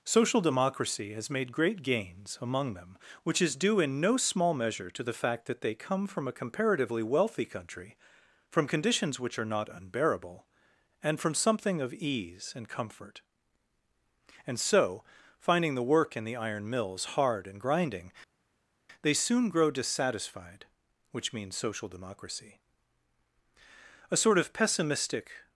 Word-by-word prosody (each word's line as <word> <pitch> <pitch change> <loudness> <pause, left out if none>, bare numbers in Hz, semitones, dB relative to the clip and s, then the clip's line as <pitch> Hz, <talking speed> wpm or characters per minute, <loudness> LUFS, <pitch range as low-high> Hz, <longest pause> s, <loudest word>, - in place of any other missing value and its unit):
Social 230 +1 +5
Democracy 130 - +1
has 110 0 -7
made 130 -3 -3
great 165 - +1
gains 100 -7 -3
among 130 0 -2
them, 90 +1 -18 0.3
which 165 0 +2
is 165 -7 +3
due 195 +7 +3
in 145 -4 +1
no 220 +9 +5
small 175 -9 +3
measure 115 - -3
to 130 - -8
the 120 -1 -3
fact 115 +1 -2
that 120 - -6
they 110 - -2
come 195 - -3
from 195 -9 -5
a 125 - -5
comparatively 130 - 0
wealthy 110 - +2
country, - - -13 0.5
from 165 -3 +2
conditions 165 - +1
which 120 0 -5
are 115 - -2
not 105 0 -3
unbearable, 90 -1 -3 0.6
and 155 0 0
from 165 -3 0
something 215 -6 +2
of 125 -2 -4
ease 110 - -5
and 115 -5 -11
comfort; 110 -2 -9 1.3
and - - -4
so, - - +4 0.4
finding 170 -5 +3
the 125 - -1
work 155 +1 +3
in 115 - -4
the 115 +2 -6
iron 105 -3 -5
mills 110 -7 -3
hard 120 -9 +1
and 100 +1 -15
grinding, 130 - -1 0.9
they 150 - +5
soon 240 - +3
grow 165 -4 +4
dissatisfied, 130 -4 -3 0.5
which - - -3
means 100 -4 -8
Social 110 +1 -4
Democracy. 95 +1 -12 1.5
A - - +1
sort 220 -2 +7
of - - +3
pessimistic 195 -10 +1
130 Hz, 150 wpm, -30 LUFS, 110-165 Hz, 1.5 s, sort